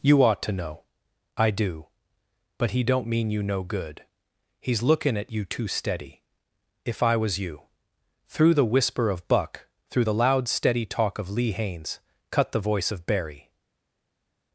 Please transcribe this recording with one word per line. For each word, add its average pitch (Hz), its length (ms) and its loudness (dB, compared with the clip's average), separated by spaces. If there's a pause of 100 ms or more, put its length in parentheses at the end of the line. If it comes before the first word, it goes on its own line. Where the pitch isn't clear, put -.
"You 139 220 6
ought 110 200 4
to - 80 -2
know. 85 320 -6 (540)
I 110 140 4
do. 95 360 -4 (680)
But 117 140 0
he 123 120 0
don't 120 240 0
mean 117 220 0
you 104 140 -2
no 98 200 -2
good. 90 400 -6 (560)
He's 117 220 -2
lookin' 131 360 2
at 104 140 -6
you 107 140 -2
too 110 220 -6
steady. 80 560 -6 (600)
If - 180 -2
I 117 140 2
was 104 220 -2
you" 85 240 -8 (640)
Through 160 280 4
the 139 100 4
whisper 117 440 0
of 90 180 -4
Buck, - 400 0 (220)
through 120 160 2
the 107 100 2
loud, 127 360 2
steady 120 360 0
talk 104 320 -2
of 95 140 -6
Lee 113 220 -2
Haines, 90 460 -6 (300)
cut - 220 0
the 117 80 0
voice 104 340 -2
of 90 140 -10
Barry. 82 460 -4 (1040)